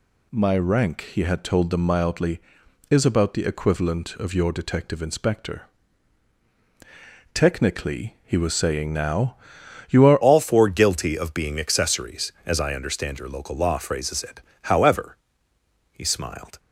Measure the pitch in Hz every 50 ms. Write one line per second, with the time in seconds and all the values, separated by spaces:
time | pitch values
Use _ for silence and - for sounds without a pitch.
0 | _ _ _ _ _ _ - 117 101 98 95 95 90 87 101 123 120 87 73 -
1 | - - - 104 82 87 90 80 - - 98 90 87 85 87 87 87 87 87 87
2 | 85 85 85 - 87 85 82 - _ _ _ _ _ _ _ _ _ _ 143 143
3 | 135 131 110 117 101 101 - - - - - - - 104 90 - 90 85 82 85
4 | 85 - - - 107 95 92 90 85 85 82 - 82 - - 85 - - 85 80
5 | 82 78 - - - 113 104 - - - 76 - - _ _ _ _ _ _ _
6 | _ _ _ _ _ _ _ _ _ _ _ _ _ _ _ _ - - - -
7 | - - - - _ _ _ - 156 180 175 - - 95 - - - 82 73 62
8 | - 113 _ _ _ _ - 87 82 82 - - - 82 76 76 76 76 78 78
9 | 76 76 76 92 127 127 - _ - - - - - - - - - - - 127
10 | 135 143 143 - - 131 147 156 - - 123 113 110 104 87 95 107 104 92 -
11 | - 82 76 80 85 80 - 87 78 73 76 78 76 - - - 85 78 - -
12 | 62 57 - - - - _ _ _ - 85 78 73 71 69 67 65 69 - -
13 | 78 71 67 65 64 64 67 67 65 - 73 76 85 87 78 67 - - 73 65
14 | 65 - - - - - - - _ _ _ _ - - 95 85 113 151 98 -
15 | - - - _ _ _ _ _ _ _ _ _ _ _ _ _ _ _ _ -
16 | - - - - 69 58 - - - - - - _ _